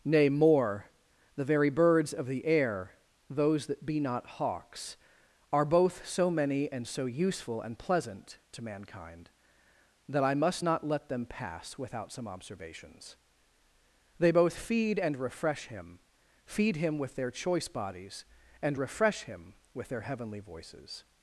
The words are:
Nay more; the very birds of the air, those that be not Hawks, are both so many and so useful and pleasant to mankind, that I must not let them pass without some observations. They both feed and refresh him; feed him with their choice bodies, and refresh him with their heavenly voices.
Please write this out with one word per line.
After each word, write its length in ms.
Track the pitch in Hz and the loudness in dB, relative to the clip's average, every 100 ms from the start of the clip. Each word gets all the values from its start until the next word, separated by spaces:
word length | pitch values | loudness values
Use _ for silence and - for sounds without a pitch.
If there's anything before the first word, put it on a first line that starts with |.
Nay 260 | 143 156 143 | 4 6 6
more; 600 | 143 160 147 113 101 - _ _ _ _ | 8 8 8 4 -2 -8 _ _ _ _
the 100 | - | -6
very 240 | 139 151 147 | 2 4 4
birds 420 | 139 170 165 151 | 6 6 6 4
of 140 | 190 | -4
the 180 | 127 131 | -4 -2
air, 500 | 156 160 127 98 92 - _ _ _ | 2 4 4 -2 -6 -14 _ _ _
those 380 | 143 151 156 127 | 2 2 2 -2
that 180 | 135 | -6
be 140 | 135 151 | -2 -2
not 260 | 139 120 | 0 -2
Hawks, 720 | - - 135 87 - - - - _ _ _ _ _ | -4 -4 -4 -4 -10 -14 -12 -14 _ _ _ _ _
are 120 | 147 | 0
both 420 | 147 170 180 - - | 4 6 4 2 -6
so 240 | - 180 | 0 2
many 400 | 165 143 139 143 | 2 0 0 -2
and 160 | 131 117 | -4 -6
so 180 | - | -4
useful 560 | 131 123 190 180 - 113 | -4 0 -2 -2 -6 -6
and 160 | - 139 | -6 -10
pleasant 640 | - 180 120 98 - - _ | -2 0 0 -12 -16 -20 _
to 100 | - | -12
mankind, 640 | 117 101 101 101 82 82 - _ _ _ _ _ _ _ - | -10 -10 -14 -16 -16 -18 -20 _ _ _ _ _ _ _ -4
that 140 | 143 | 0
I 100 | 135 | 2
must 320 | 143 160 - | 2 0 0
not 240 | 170 160 147 | 0 0 0
let 220 | 147 - | -4 -4
them 180 | 127 117 | -6 -6
pass 500 | - 110 85 - - | -8 -10 -10 -12 -12
without 340 | 123 117 95 | -10 -8 -10
some 160 | - 110 | -10 -12
observations. 880 | 92 - 95 82 - 80 82 - - _ _ _ _ _ _ _ _ _ _ | -12 -14 -14 -12 -14 -18 -20 -20 -20 _ _ _ _ _ _ _ _ _ _
They 100 | 170 | 4
both 240 | 170 175 | 6 4
feed 460 | - - 233 220 202 | 0 -2 0 2 0
and 160 | 170 135 | -2 -4
refresh 500 | 127 - 160 147 - | -6 -2 -4 -2 -8
him; 320 | 104 85 90 _ _ _ _ - | -14 -14 -20 _ _ _ _ -8
feed 300 | - 214 156 | 0 0 0
him 220 | 165 151 | -2 -2
with 180 | 135 - | -6 -4
their 160 | 127 | -6
choice 340 | - 185 180 - | -4 -2 -2 -2
bodies, 580 | 123 98 90 95 - - - _ - | -6 -8 -8 -14 -16 -18 -20 _ -6
and 160 | 151 139 | -4 -2
refresh 460 | 131 - 220 - | -4 2 0 0
him 320 | - 90 85 - _ | -12 -14 -16 -20 _
with 200 | 131 104 | -12 -8
their 100 | 120 | -8
heavenly 400 | 107 131 117 104 | -6 -8 -8 -10
voices. 640 | 98 80 - - - - _ _ | -12 -16 -16 -20 -16 -18 _ _